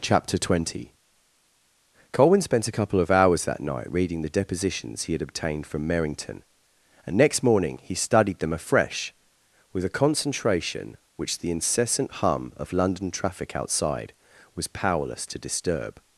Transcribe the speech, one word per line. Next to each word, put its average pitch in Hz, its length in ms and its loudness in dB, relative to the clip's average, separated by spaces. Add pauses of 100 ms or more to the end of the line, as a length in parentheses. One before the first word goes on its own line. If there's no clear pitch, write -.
CHAPTER - 380 2
twenty - 540 -2 (1200)
Colwyn 175 280 6
spent 117 280 0
a - 80 -4
couple 101 240 2
of 87 100 2
hours 92 320 6
that - 160 -4
night 62 320 -6
reading 85 300 0
the 78 80 -4
depositions 92 760 -2
he 82 100 -4
had 78 80 -2
obtained 76 460 -6
from 78 220 -4
Merrington, 76 540 -2 (640)
and 85 120 -2
next 147 260 4
morning 92 400 4
he 92 120 -6
studied 101 440 2
them 82 140 -2
afresh - 600 -2 (600)
with 90 100 -2
a 92 140 -4
concentration 113 1000 -2 (220)
which - 220 -6
the 85 120 -4
incessant 117 600 0
hum 64 420 0
of - 160 -8
London 90 400 0
traffic - 460 -6
outside 65 560 -4 (420)
was 87 140 -6
powerless 76 560 -2
to - 140 -12
disturb. - 640 -4 (160)